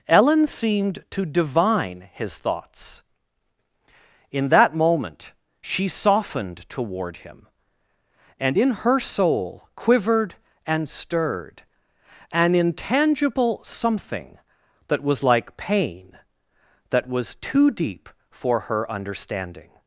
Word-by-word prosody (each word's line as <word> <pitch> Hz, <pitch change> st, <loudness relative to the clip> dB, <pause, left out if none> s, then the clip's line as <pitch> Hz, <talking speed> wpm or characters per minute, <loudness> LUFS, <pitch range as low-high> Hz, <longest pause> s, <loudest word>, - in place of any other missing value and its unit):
Ellen 305 Hz, -, +7 dB
seemed 205 Hz, -7 st, -1 dB
to 195 Hz, -1 st, -2 dB
divine 160 Hz, -, +1 dB
his -, -, -7 dB
thoughts. -, -, -7 dB, 1.3 s
In 135 Hz, 0 st, -1 dB
that 155 Hz, -, +7 dB
moment 160 Hz, -, 0 dB, 0.3 s
she 190 Hz, +1 st, -1 dB
softened 145 Hz, -, 0 dB
toward 95 Hz, -8 st, -6 dB
him, -, -, -20 dB, 0.9 s
and 135 Hz, 0 st, +1 dB
in 260 Hz, +4 st, +5 dB
her 245 Hz, +3 st, +2 dB
soul -, -, -1 dB
quivered 225 Hz, -4 st, +2 dB, 0.3 s
and 160 Hz, -1 st, -1 dB
stirred 165 Hz, +2 st, -4 dB, 0.7 s
an 170 Hz, +1 st, +4 dB
intangible 255 Hz, -, +2 dB
something 230 Hz, -3 st, -4 dB, 0.5 s
that -, -, 0 dB
was 145 Hz, -1 st, 0 dB
like 120 Hz, -3 st, +2 dB
pain, 95 Hz, -, -3 dB, 0.7 s
that 125 Hz, 0 st, +1 dB
was 125 Hz, -1 st, -4 dB
too 285 Hz, +1 st, +3 dB
deep 105 Hz, -, -6 dB, 0.2 s
for 120 Hz, -2 st, -1 dB
her 110 Hz, 0 st, -3 dB
understanding. 100 Hz, -3 st, -7 dB
165 Hz, 105 wpm, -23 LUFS, -, 1.3 s, Ellen